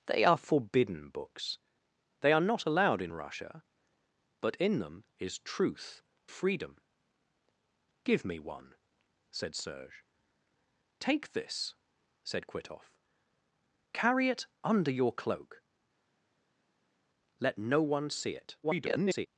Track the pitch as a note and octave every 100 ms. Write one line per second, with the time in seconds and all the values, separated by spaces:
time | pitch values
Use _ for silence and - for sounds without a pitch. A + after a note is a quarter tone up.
0 | - - F#3+ E3 - D3+ G#2+ C3 G#2+ D#2+
1 | C#2+ D2 C2+ - - - _ _ _ _
2 | _ _ C#3+ D#3 F#3 A#3 E3 D#3 G3 G#2
3 | F2 E2+ D2 - - D#3+ _ _ _ _
4 | _ _ _ _ A2+ - F#3+ F#3 D#2 E2
5 | - _ F#2 - - - F#2+ - - -
6 | _ _ - - F#3+ F#3+ D2 C#2+ _ _
7 | _ _ _ _ _ _ _ _ _ _
8 | - G#3 G2+ E2 D2+ C#2 C2 _ _ _
9 | _ _ _ - E2 - - C#2 C2 -
10 | _ _ _ _ _ _ _ _ _ _
11 | - D4 - - - - - - _ _
12 | _ _ - F#2 - F2 - D#2 - _
13 | _ _ _ _ _ _ _ _ _ -
14 | A3+ C4 C4 A#3+ - _ - A3 C#3+ B2+
15 | B2 - - E2+ - - _ _ _ _
16 | _ _ _ _ _ _ _ _ _ _
17 | _ _ _ _ C3 - A2 D3 D3+ C#3+
18 | D3 - A2+ C#2+ - - D3+ E3+ - -
19 | G3 C#3+ F2+